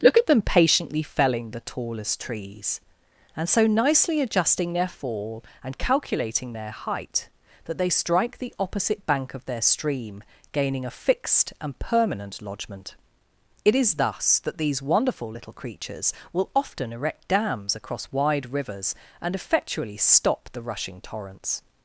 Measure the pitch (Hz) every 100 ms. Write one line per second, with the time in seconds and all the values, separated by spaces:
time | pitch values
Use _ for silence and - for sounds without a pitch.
0 | - 440 480 262 - - 165 - 170 151
1 | 156 - 135 120 113 107 - - 117 113
2 | 104 - - 110 98 98 - - _ _
3 | _ _ _ - 170 - 220 214 262 311
4 | - 311 262 190 170 - 175 170 180 -
5 | 131 110 107 110 - - 131 - - 277
6 | - 160 113 - 127 113 107 - - 180
7 | 90 - - _ _ - - 156 180 -
8 | - 170 240 - 247 - 185 202 - -
9 | - 139 131 131 - 117 - - 151 139
10 | 110 101 - - _ 147 139 135 127 -
11 | - - - - - - 151 - - 233
12 | 220 107 101 - 104 101 - 98 92 -
13 | _ _ _ _ _ _ 208 247 240 147
14 | 120 - - - - - 151 131 139 180
15 | 262 - 113 110 - - 123 104 - 101
16 | - - - 175 190 277 277 - 120 117
17 | 143 - - 190 220 117 101 120 - 120
18 | - 135 147 147 123 139 139 101 98 -
19 | - - 170 185 - 302 - - 113 104
20 | - - 190 - - 123 117 104 - 90
21 | - 110 98 95 - - _ _